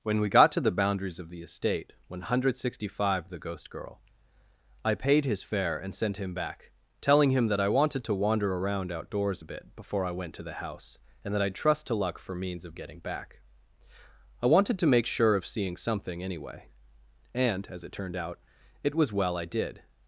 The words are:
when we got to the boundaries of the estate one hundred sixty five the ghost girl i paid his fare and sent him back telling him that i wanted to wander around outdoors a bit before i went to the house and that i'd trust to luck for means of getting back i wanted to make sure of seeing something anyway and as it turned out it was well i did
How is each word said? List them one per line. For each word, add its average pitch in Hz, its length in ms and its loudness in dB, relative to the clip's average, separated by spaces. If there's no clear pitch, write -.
when 107 160 2
we 104 100 2
got 123 240 8
to 170 80 0
the 120 100 4
boundaries 98 480 0
of 82 100 -10
the 85 140 -12
estate 90 500 -4
one 92 140 -10
hundred 127 360 0
sixty - 400 -6
five 95 320 0
the 90 80 -8
ghost 85 320 -10
girl 73 320 -12
i 110 120 2
paid 139 300 2
his 117 180 -2
fare 92 340 0
and 95 160 -6
sent 104 240 -2
him 95 160 -6
back 85 380 -8
telling 147 280 6
him 127 200 4
that 101 100 2
i 101 100 2
wanted 135 360 2
to 107 100 0
wander 101 360 2
around 92 400 -2
outdoors 95 520 -4
a 82 40 -12
bit - 300 -12
before 98 300 -4
i 90 80 -2
went 87 220 -6
to 85 100 -10
the 80 180 -8
house - 360 -10
and 104 100 -2
that 101 80 2
i'd 101 140 0
trust - 300 2
to 117 80 0
luck 92 220 0
for 92 200 -8
means 90 280 -4
of 80 120 -12
getting 78 240 -12
back - 400 -8
i 123 60 2
wanted 190 320 6
to 170 80 4
make 120 180 6
sure 110 300 4
of 95 100 0
seeing 95 300 -2
something 92 480 -4
anyway 82 460 -8
and 110 340 0
as 90 140 -8
it 85 80 -10
turned 92 240 -6
out 87 240 -4
it 147 100 0
was 151 160 4
well 92 260 2
i 85 100 -2
did 82 360 -4